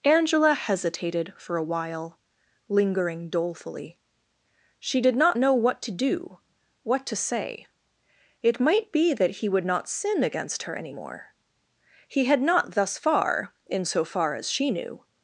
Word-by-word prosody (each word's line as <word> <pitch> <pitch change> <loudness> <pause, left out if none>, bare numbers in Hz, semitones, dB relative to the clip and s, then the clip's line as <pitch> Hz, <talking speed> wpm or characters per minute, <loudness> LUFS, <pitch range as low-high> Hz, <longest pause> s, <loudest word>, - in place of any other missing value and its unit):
Angela 310 0 +5
hesitated 175 - -2
for 170 - -5
a 160 - -1
while, 165 0 -5 0.5
lingering 185 -5 0
dolefully. 170 0 -5 0.8
She 260 - 0
did 255 -1 +4
not 320 +4 +5
know 270 +3 +4
what 245 0 +2
to 235 - -5
do, 340 - -3 0.4
what 260 +2 0
to - - -3
say. - - -3 0.7
It 235 +2 +2
might 425 - +3
be 320 +1 +4
that 190 -6 +1
he 215 - -2
would 190 -2 +1
not 180 -1 -1
sin 415 0 0
against - - -3
her - - -7
any - - -9
more. - - -13 0.7
He 270 -2 +1
had 275 0 +4
not 345 +4 +3
thus 200 -3 0
far, 315 0 +1
in 190 -1 -3
so 160 - 0
far 160 -3 -1
as - - -5
she 280 +1 +1
knew. - - -7
230 Hz, 160 wpm, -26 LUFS, -, 0.8 s, Angela